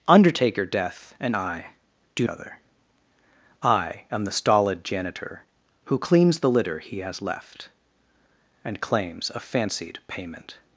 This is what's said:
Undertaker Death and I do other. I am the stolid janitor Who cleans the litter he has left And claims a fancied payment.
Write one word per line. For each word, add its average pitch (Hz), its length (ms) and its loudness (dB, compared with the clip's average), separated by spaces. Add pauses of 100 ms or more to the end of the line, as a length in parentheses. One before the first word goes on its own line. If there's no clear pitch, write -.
Undertaker 156 580 6
Death 92 540 -6
and 123 160 -4
I 90 340 -6 (480)
do 117 140 0
other. - 300 -12 (1040)
I 98 480 0
am 107 140 -4
the 101 60 -4
stolid 101 540 2
janitor - 600 -8 (400)
Who 139 120 0
cleans 170 440 4
the 135 100 2
litter 95 280 0
he 98 200 -12
has 92 240 -10
left - 460 -8 (960)
And 104 160 -8
claims 90 540 -4
a 113 60 -8
fancied 98 680 -6
payment. - 500 -14 (200)